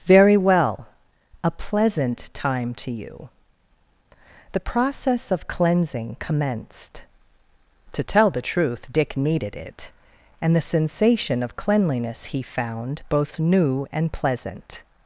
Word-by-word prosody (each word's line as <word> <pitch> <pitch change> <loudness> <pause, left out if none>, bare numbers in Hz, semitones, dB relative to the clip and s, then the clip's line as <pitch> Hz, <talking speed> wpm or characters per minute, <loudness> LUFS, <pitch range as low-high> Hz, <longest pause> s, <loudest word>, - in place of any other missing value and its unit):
"Very 195 +2 +9
well. 185 -6 +3 0.6
A 170 - +2
pleasant 185 - -1
time 125 -3 -2
to 125 - -6
you." 115 -4 -11 1.2
The - - -1
process 255 -1 0
of 185 - -1
cleansing 165 -10 0
commenced. 145 -8 -4 0.9
To - - -2
tell 210 0 +5
the 125 - -5
truth 130 -7 -2
Dick 155 -2 0
needed 145 -6 -1
it, - - -10 0.5
and 165 0 +3
the 165 - +4
sensation 155 - +2
of 120 - -7
cleanliness 150 - 0
he 135 -2 -5
found 120 +4 -6
both 145 +1 -1
new 160 -6 +2
and 160 +1 -2
pleasant. 130 -4 -4
155 Hz, 120 wpm, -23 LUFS, 125-185 Hz, 1.2 s, Very